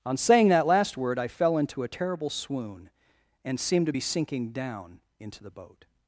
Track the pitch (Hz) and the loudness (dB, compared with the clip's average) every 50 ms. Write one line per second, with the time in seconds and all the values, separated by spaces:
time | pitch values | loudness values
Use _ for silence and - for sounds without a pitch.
0 | _ 127 131 - - - 233 240 220 202 180 165 143 156 180 196 202 - - 131 | _ -6 -6 -2 6 6 8 8 8 6 6 4 4 4 4 4 2 0 -4 -4
1 | 127 123 123 127 123 117 - - 175 165 165 156 143 - - 139 123 117 - - | -2 -2 -2 -2 -4 -6 -2 0 2 2 2 2 0 -2 -2 -6 -8 -8 -6 -6
2 | 180 185 180 160 156 143 - - - - 139 131 117 104 98 87 87 - _ _ | -4 -4 -4 -6 -6 -8 -8 -8 -8 -8 -8 -8 -6 -10 -12 -16 -20 -20 _ _
3 | _ _ _ _ _ _ _ _ _ 127 131 123 - - 185 175 170 156 139 131 | _ _ _ _ _ _ _ _ _ -6 -6 -4 -2 0 0 2 2 0 -2 -4
4 | - - - 175 151 - 147 127 120 113 117 131 131 131 113 101 90 87 87 85 | -6 -4 -4 -4 -4 -4 -4 -6 -6 -6 -6 -8 -8 -8 -10 -12 -14 -16 -20 -20
5 | _ _ _ _ 110 107 - - 101 101 _ 98 90 - 95 _ _ _ _ _ | _ _ _ _ -16 -16 -16 -16 -18 -18 _ -18 -20 -20 -20 _ _ _ _ _
6 | _ | _